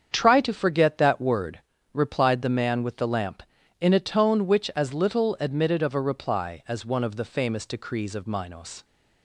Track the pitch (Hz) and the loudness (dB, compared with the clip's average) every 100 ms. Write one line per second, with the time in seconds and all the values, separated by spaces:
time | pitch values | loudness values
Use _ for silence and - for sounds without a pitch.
0 | _ - 226 262 254 214 190 156 156 - | _ 4 6 6 2 -2 0 4 2 6
1 | 143 131 127 113 85 82 _ _ _ 139 | 2 4 0 0 -2 -10 _ _ _ -2
2 | 143 - 131 127 127 123 120 120 120 - | -2 2 2 2 0 0 0 -2 -4 -4
3 | 120 117 98 - - _ _ _ 180 190 | -2 -2 -4 -8 -20 _ _ _ 2 2
4 | 185 214 214 220 185 202 - - 139 143 | 2 0 2 2 2 0 0 -4 -4 -2
5 | 196 233 220 - 143 143 160 165 151 139 | -2 0 -2 -2 -4 0 0 0 0 -2
6 | 135 135 - 104 87 85 - 117 113 127 | -4 -4 -4 -4 -4 -12 -8 -8 -4 -2
7 | 120 104 113 - 123 110 - 117 - 117 | -2 -4 -6 -4 -4 -4 -6 -10 -6 -6
8 | 104 104 98 101 90 82 82 - _ _ | -4 -8 -6 -6 -6 -14 -16 -18 _ _
9 | _ _ | _ _